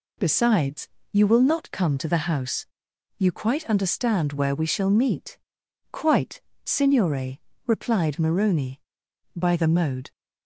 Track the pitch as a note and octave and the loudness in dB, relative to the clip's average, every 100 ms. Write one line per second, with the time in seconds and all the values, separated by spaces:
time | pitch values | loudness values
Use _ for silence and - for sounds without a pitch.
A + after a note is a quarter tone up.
0 | _ _ D#3+ - A#3+ G#3 C#3 - - - | _ _ -2 0 2 2 0 -6 -18 -20
1 | _ G3+ G3+ A#3 B3+ D#4+ - - E3+ C#3 | _ 0 4 4 2 0 -6 -2 -2 0
2 | D3+ E3 D#3 D3 B2+ - - _ _ _ | -2 -2 0 -4 -4 -8 -12 _ _ _
3 | _ _ F#3 - G#3+ C#4+ - G3+ F#3+ - | _ _ -2 0 -2 -2 -2 -2 -2 -2
4 | A#3+ G3+ D3 C#3 C#3 C#3+ D#3+ - F#3+ G#3 | 0 0 -2 -2 -2 0 -2 -2 2 2
5 | C4 F3 - - _ _ _ _ _ - | 2 -2 -6 -20 _ _ _ _ _ -2
6 | D#4 A#3 - - _ - - - C#4 C4+ | 2 2 0 -12 _ -16 -8 0 2 4
7 | F3 C#3 C3 C3 - _ - A3 - A3 | 2 0 -4 -10 -18 _ -4 -2 0 0
8 | D#3+ C#3+ D#3+ F3 G#3+ E3 C3 C3+ _ _ | 0 0 0 2 0 0 -2 -8 _ _
9 | _ _ _ F3 F3 E3+ D#3+ F3 D#3 C3 | _ _ _ -2 0 2 2 2 0 -4
10 | C3 _ _ _ | -10 _ _ _